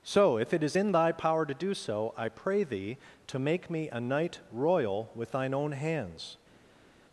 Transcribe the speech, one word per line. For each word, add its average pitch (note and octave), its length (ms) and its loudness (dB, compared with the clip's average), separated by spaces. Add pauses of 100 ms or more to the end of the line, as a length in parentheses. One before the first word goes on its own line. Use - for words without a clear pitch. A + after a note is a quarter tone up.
So F3 360 6
if A2+ 140 0
it E3 100 2
is C#3+ 140 0
in G#3 180 4
thy E3 180 6
power D#3+ 340 2
to C#3+ 80 -4
do F3 200 -2
so, A2 420 -2
I A2+ 140 -4
pray G3 340 0
thee A2 340 -4 (300)
to C#3 120 -4
make D#3 300 -2
me D#3+ 200 -4
a A#2+ 100 -6
knight C#3 400 -2 (100)
royal A2+ 640 0
with - 180 -8
thine C3 220 -2
own D3 200 -2
hands." C3+ 640 -6 (720)